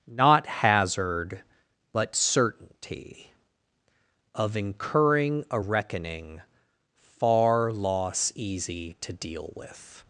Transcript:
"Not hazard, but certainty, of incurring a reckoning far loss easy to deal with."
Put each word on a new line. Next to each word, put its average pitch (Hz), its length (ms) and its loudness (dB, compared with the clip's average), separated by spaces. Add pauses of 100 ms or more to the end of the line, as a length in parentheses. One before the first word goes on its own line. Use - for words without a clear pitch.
"Not 139 400 6
hazard, 92 960 0 (500)
but 110 220 -4
certainty, - 1160 -4 (1000)
of 107 240 -2
incurring 147 920 0
a 117 80 -2
reckoning 82 840 -4 (600)
far 113 720 2
loss 95 640 -2
easy 87 680 -8
to - 120 -10
deal 80 440 -10
with." - 540 -18